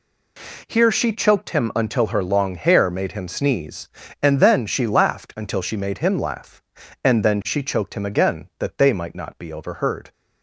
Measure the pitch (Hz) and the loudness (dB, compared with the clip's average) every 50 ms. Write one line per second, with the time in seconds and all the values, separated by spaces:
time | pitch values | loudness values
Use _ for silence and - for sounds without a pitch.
0 | _ _ _ _ _ _ _ - - - - - - _ - 226 233 233 208 - | _ _ _ _ _ _ _ -20 -18 -18 -18 -18 -18 _ 2 4 4 4 4 2
1 | - 233 214 - - 214 214 196 - - - 151 120 110 - 120 113 107 - 131 | 0 -2 -2 2 4 4 4 4 0 -2 -2 0 0 0 0 0 -2 0 2 0
2 | 113 92 107 104 92 90 101 101 98 95 92 85 - 165 185 147 104 90 87 92 | 0 2 0 -2 0 2 2 2 2 0 -4 -2 2 4 4 4 4 2 0 -2
3 | 98 92 - 107 92 90 - - 139 143 123 90 76 - - - - _ _ - | -4 -4 -4 -6 -8 -8 -6 -2 0 0 0 0 -4 -8 -12 -14 -16 _ _ -20
4 | - - - _ - 143 139 135 170 226 220 143 113 98 - - 123 110 104 143 | -20 -20 -6 _ 2 2 4 6 6 4 4 2 0 -4 -2 -2 -2 0 2 2
5 | 196 - - - - - - 120 107 - - 95 - - 113 101 98 101 98 - | 2 0 -2 -8 -16 -14 -10 -10 -8 -4 -4 -4 -4 -4 -4 -4 -4 -4 -4 -2
6 | 143 185 208 143 87 73 65 - - - - - _ _ _ - - - - _ | -2 -2 0 -2 -2 -4 -6 -8 -12 -20 -20 -20 _ _ _ -20 -20 -20 -20 _
7 | - 135 120 113 98 107 104 101 - - - 147 139 - - 120 98 _ - 110 | 2 2 2 4 2 2 2 0 -2 -4 -6 -6 -6 -2 -2 -2 -4 _ -6 -6
8 | 101 101 104 135 180 170 92 80 85 _ _ _ 107 101 _ - 139 139 113 90 | -6 -2 0 0 0 0 -2 -4 -12 _ _ _ -8 -8 _ 2 2 2 2 0
9 | 85 85 - 90 82 - - _ 90 80 78 78 - - - - 143 131 92 76 | -6 -8 -8 -10 -10 -12 -12 _ -12 -10 -10 -10 -8 -10 -6 -4 -4 -4 -4 -6
10 | - - _ _ _ _ _ _ | -12 -20 _ _ _ _ _ _